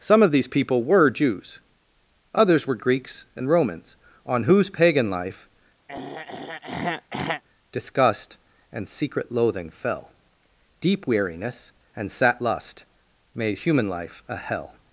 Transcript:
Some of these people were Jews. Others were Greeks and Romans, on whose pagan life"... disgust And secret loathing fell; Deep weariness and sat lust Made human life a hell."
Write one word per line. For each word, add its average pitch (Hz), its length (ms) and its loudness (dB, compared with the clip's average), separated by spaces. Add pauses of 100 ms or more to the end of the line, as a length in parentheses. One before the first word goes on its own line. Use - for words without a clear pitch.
Some 220 200 6
of 180 80 4
these 135 160 2
people 127 360 0
were 156 280 6
Jews. - 480 -2 (720)
Others 180 320 4
were 135 80 -2
Greeks 131 640 -2
and 127 120 -6
Romans, 135 500 0 (280)
on 123 200 -2
whose 185 260 4
pagan 143 400 2
life"... 90 360 -6 (2250)
disgust - 680 0 (340)
And 104 160 -8
secret - 440 -6
loathing 101 380 0
fell; - 420 -8 (680)
Deep 190 280 0
weariness 101 640 -2 (240)
and 101 160 -6
sat 123 280 2
lust 110 440 -4 (500)
Made 110 240 -4
human 135 300 2
life 87 400 -8
a - 80 -8
hell." 87 400 -8 (160)